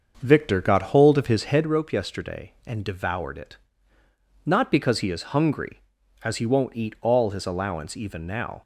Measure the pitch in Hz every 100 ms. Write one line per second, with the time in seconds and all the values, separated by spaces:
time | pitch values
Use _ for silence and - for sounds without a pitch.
0 | _ - 120 147 - 95 98 98 - 147
1 | 147 143 123 110 - 143 160 156 151 107
2 | - - 85 82 85 _ - 110 101 92
3 | 92 90 71 76 - - _ _ _ _
4 | _ _ _ _ - 196 262 151 - 107
5 | 101 85 - 143 160 - 76 - _ _
6 | _ _ 113 110 117 135 131 113 110 -
7 | 113 123 110 98 92 90 98 82 76 -
8 | 101 85 82 110 101 -